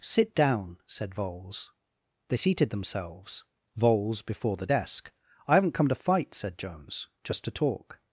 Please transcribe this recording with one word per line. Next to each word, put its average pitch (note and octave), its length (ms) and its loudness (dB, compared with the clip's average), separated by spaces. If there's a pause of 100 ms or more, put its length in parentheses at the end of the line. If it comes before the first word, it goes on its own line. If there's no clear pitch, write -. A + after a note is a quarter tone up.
"Sit - 300 2
down," G#2+ 440 2 (100)
said G2+ 260 -6
Voles. F#2 600 -8 (580)
They A#2+ 80 0
seated D3+ 340 2
themselves, F#2+ 760 -8 (300)
Voles A2 460 4
before G#2+ 360 -4
the F#2 100 -6
desk. - 480 -2 (340)
"I D3 80 4
haven't F#3+ 180 4
come D3 160 4
to C3 60 2
fight," - 400 -2
said F#2 240 -6
Jones, E2 500 -10 (140)
"just - 220 -6
to - 80 -4
talk. - 480 -2 (120)